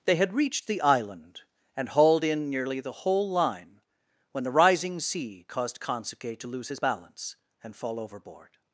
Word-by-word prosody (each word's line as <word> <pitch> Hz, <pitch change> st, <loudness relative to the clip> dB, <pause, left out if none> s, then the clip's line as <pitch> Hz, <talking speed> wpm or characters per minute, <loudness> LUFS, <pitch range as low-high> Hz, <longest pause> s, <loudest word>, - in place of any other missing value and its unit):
They 185 Hz, -, +5 dB
had 190 Hz, +3 st, +1 dB
reached 285 Hz, +1 st, 0 dB
the 215 Hz, -4 st, -3 dB
island 100 Hz, -, +1 dB, 0.3 s
and -, -, -4 dB
hauled 160 Hz, +2 st, +6 dB
in 150 Hz, -2 st, 0 dB
nearly 130 Hz, -1 st, -3 dB
the 130 Hz, +4 st, -10 dB
whole 195 Hz, +1 st, +2 dB
line 165 Hz, -, -2 dB, 0.5 s
when 135 Hz, -, -5 dB
the 130 Hz, -, -4 dB
rising 180 Hz, +3 st, +5 dB
sea 110 Hz, -, -4 dB
caused 125 Hz, -1 st, -5 dB
Kansuke 115 Hz, 0 st, -6 dB
to 125 Hz, -, -10 dB
lose 125 Hz, +1 st, -8 dB
his 140 Hz, -2 st, -8 dB
balance -, -, -4 dB, 0.3 s
and 110 Hz, -2 st, -14 dB
fall 115 Hz, +1 st, -6 dB
overboard. 105 Hz, -4 st, -14 dB
135 Hz, 170 wpm, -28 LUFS, 115-175 Hz, 0.5 s, hauled